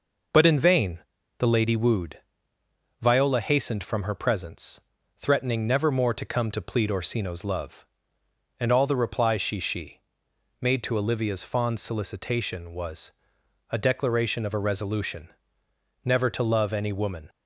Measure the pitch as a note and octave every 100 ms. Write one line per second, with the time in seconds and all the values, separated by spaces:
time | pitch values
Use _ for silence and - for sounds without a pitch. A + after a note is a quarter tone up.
0 | _ _ _ D#3 D#3+ D3 D#3+ F3+ G2 F2
1 | _ _ _ _ A#2+ A2+ A2 A2+ A#2+ G#2+
2 | E2 - _ _ _ _ _ _ _ _
3 | A#2+ B2 C#3 B2+ - D3 - G#2+ - G#2+
4 | F#2+ G2+ - G#2 E2+ E2 - - _ _
5 | _ _ - C#3+ B2+ A2+ A2 C3+ D3+ C3
6 | B2 A2+ - B2+ A2+ G#2 - B2 G#2 G2
7 | F2 A#2 G2 F2 G2+ F#2 D2 - _ _
8 | _ _ _ _ _ _ A#2+ B2 C3+ C3
9 | A#2 - A#2 A2+ - G2+ - - D#2 -
10 | _ _ _ _ _ _ B2 C3 - A2
11 | G#2 A#2 G#2+ G2 - B2 A#2+ A2+ - A2+
12 | G2 G2 - A#2+ - F2+ F2 E2+ E2+ D#2+
13 | - _ _ _ _ _ _ A2+ B2+ -
14 | C3 A#2 A#2 - G#2 G#2 G#2 G2 G2+ G#2+
15 | G2 - D#2 _ _ _ _ _ _ _
16 | B2+ B2+ B2 - A2+ A2 G#2 G#2 G#2 G2
17 | G#2 F2 D#2 _